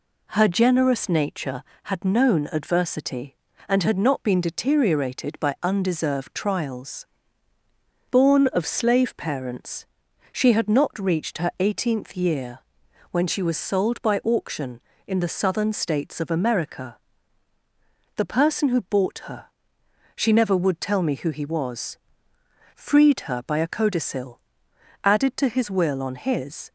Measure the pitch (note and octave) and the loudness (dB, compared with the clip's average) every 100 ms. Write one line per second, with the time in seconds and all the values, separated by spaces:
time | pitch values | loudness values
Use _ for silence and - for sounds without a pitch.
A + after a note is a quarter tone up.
0 | _ _ _ G#3 G#3+ E3+ A#3+ B3+ B3+ B3 | _ _ _ 2 2 4 4 6 4 0
1 | - E3 D3 - C#3+ C3 - _ - F#3+ | 0 0 0 -4 -6 -6 -10 _ -8 -2
2 | F#3+ G#3 C4 E3+ D3 D#3 - F3 F3 - | 0 2 4 2 0 -4 0 0 0 -6
3 | - B2+ C3+ _ _ _ - G3 F3+ F#3+ | -8 -8 -10 _ _ _ -2 0 2 2
4 | A3 C#4 A3 F#3 F3 - B3 D4+ A3+ D3+ | 2 0 0 0 0 -4 0 2 2 0
5 | C3 C3 - - C#3+ - F#3 G3 F#3 E3+ | -2 -4 -8 -2 -4 -2 -2 0 -2 -2
6 | D3+ C#3 C3+ - G#3 F#3+ C#3+ B2+ C3+ - | -2 -4 -6 -8 -4 -2 -4 -8 -12 -16
7 | - _ _ _ _ _ _ _ _ _ | -18 _ _ _ _ _ _ _ _ _
8 | _ B3+ C#4 C#4 C#4 - - - A#3 B3 | _ 4 6 4 4 0 -4 -2 2 2
9 | B3+ - E3 C#3 B2+ B2 - - - _ | 0 -4 -6 -4 -6 -8 -12 -16 -16 _
10 | _ _ _ - B3+ G#3+ G#3 A3 D4 - | _ _ _ 2 4 4 4 2 2 -2
11 | F#3+ D#3+ - - E3+ - G3 G3+ A#3+ A3 | -2 -2 -2 -4 -4 -2 -4 -2 -2 -2
12 | - F#3 F3+ D3 B2 B2 _ _ _ _ | -4 -2 -2 -2 -6 -14 _ _ _ _
13 | _ F3 F3 - E3+ D#3+ - F#3+ G#3+ A#3+ | _ -2 -2 0 -2 -2 -2 0 0 0
14 | A3 G3+ - A#3 - - C3 A#2 _ _ | -2 0 0 0 -2 -8 -8 -8 _ _
15 | - F#3+ E3+ - G3 F#3+ G#3+ G#3 - D3 | -4 -2 -2 0 -2 0 -2 -4 -2 -2
16 | C#3+ - D#3+ E3 G#3+ G#3+ D#3 - B2+ - | -4 -6 -2 0 2 0 -2 -8 -14 -14
17 | _ _ _ _ _ _ _ _ _ _ | _ _ _ _ _ _ _ _ _ _
18 | _ - G3 A3+ D4+ - C#4 B3 - G3+ | _ -6 -2 2 2 2 0 0 0 0
19 | F#3 - - A#2+ - _ _ _ _ _ | 0 -4 -12 -14 -16 _ _ _ _ _
20 | _ - A3+ A3 G#3 F#3 F#3+ F3 - G3+ | _ -4 2 4 4 2 0 -2 -2 0
21 | E3 C3+ E3 D3 D3 E3 B2+ A#2+ - - | 0 -2 -4 -6 -6 -4 -4 -6 -12 -14
22 | _ _ _ _ _ _ _ _ - D4 | _ _ _ _ _ _ _ _ 2 6
23 | D4 - - B2 - D#3 E3 - G#3+ F3 | 6 4 -2 -6 -2 -2 -2 0 0 0
24 | - C3 B2+ - _ _ _ _ _ _ | -4 -8 -8 -16 _ _ _ _ _ _
25 | G3 G#3+ C4+ - C4 B3+ A#3 F#3 D#3+ C3+ | 0 2 0 0 0 0 0 0 0 0
26 | C3 B2+ C4+ G#3 C#3 - - | -4 -4 -2 -2 -4 -12 -16